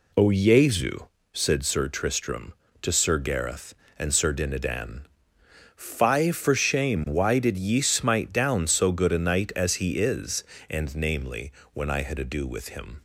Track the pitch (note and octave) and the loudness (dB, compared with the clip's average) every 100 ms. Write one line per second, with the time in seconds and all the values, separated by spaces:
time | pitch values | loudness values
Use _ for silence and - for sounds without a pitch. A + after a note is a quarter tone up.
0 | _ - G#2 G2 G2+ A#2+ D3 F#2+ C2+ - | _ 4 4 6 8 8 6 2 -4 -8
1 | - _ _ - - D2 - - C2+ - | -14 _ _ -6 0 0 0 -2 -2 -4
2 | C#2+ - - A#1 G#1+ - _ _ - E2 | -4 -4 -6 -10 -10 -20 _ _ -2 0
3 | - D#2 C#2 C2+ B1 B1+ - - _ - | 2 0 0 -2 -4 -8 -14 -20 _ -8
4 | D2 - D#2+ C#2+ C#2+ C2+ B1+ A#1+ A#1 B1 | -2 2 0 0 -4 -2 -4 -6 -10 -14
5 | - _ _ _ _ - - _ - - | -16 _ _ _ _ -20 -20 _ -16 2
6 | A#2 C#3 E3 E3 - C3 - C#3 C#3 G2 | 4 4 0 0 2 2 2 0 0 0
7 | C#2+ D#2 G2+ B2+ A#2+ F#2+ F#2+ B2 C#3+ - | 0 2 2 4 2 0 0 0 0 0
8 | B2 A2+ - A#2 C#3 A2 D#2+ - F#2+ F2+ | 0 0 0 -2 0 0 0 2 2 2
9 | F2 E2+ E2+ F2+ G#2 - F2+ - F2+ B1+ | 2 2 2 0 -2 -2 -2 0 -2 0
10 | A#2 C#2 G1+ - - - - D#2 D2+ D2 | 0 -2 -6 -8 -8 -20 -6 -4 -4 -2
11 | D#2 D2+ C2 A1+ C#2 - - - D2 C#2+ | -2 -2 -4 -10 -12 -16 -14 -6 -2 -2
12 | C#2 - B1+ D2 C2 G#1+ - - G1+ B1+ | -4 -6 -4 -4 -6 -8 -10 -14 -14 -14